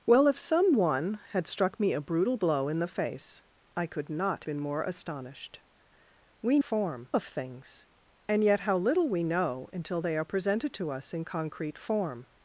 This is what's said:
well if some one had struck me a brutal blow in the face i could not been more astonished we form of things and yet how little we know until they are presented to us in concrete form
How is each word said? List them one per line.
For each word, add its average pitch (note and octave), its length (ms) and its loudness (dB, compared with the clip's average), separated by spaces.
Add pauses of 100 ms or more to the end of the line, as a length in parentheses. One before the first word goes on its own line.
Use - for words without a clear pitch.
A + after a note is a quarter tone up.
well B3+ 220 8
if C#4 120 4
some F4 340 4
one F3+ 460 2 (100)
had F#3 180 -2
struck - 320 -2
me G3 140 2
a C#3+ 80 0
brutal F3 360 0
blow D3 300 2
in D#3+ 120 -2
the E3+ 80 0
face - 560 -6 (340)
i F3 100 -2
could C#3+ 220 -6
not E3+ 360 -2
been D3 160 -4
more D3 220 -2
astonished C#3+ 800 -8 (800)
we C4 200 4
form E3+ 540 -2
of A#3 100 2
things C3 640 -10 (420)
and G#3+ 140 2
yet G3+ 180 6
how F#3+ 180 0
little D4+ 300 2
we F3 160 0
know D#3+ 480 0
until E3+ 300 -4
they E3 140 -2
are D#3 80 0
presented G3+ 500 -2
to E3 160 -4
us C3+ 240 -8
in E3 100 -4
concrete D#3+ 540 -6
form D#3+ 480 -4 (180)